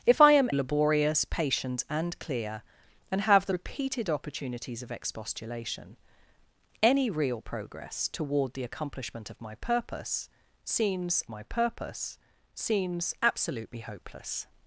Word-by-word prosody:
If 245 - +7
I 300 0 +12
am 280 -4 +7
laborious, 150 +2 +3
patient, 130 -5 0
and 160 +3 -2
clear, 110 -6 -4 0.5
and 190 +1 +1
have 200 -2 +7
the 190 - -1
repeated 235 - -3
opportunities 130 -5 -4
of 125 - -12
expostulation, 115 +1 -6 0.9
any 255 +2 +6
real 140 - -1
progress - - -5
toward 140 -3 -1
the 130 - -4
accomplishment 125 -4 -7
of - - -15
my 110 -2 -10
purpose 240 - -2 0.4
seems 185 -5 +1
my 105 -2 -10
purpose 235 - -3 0.4
seems 180 -5 0
absolutely 120 - 0
hopeless. 105 -4 -7
150 Hz, 120 wpm, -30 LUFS, 120-200 Hz, 0.9 s, I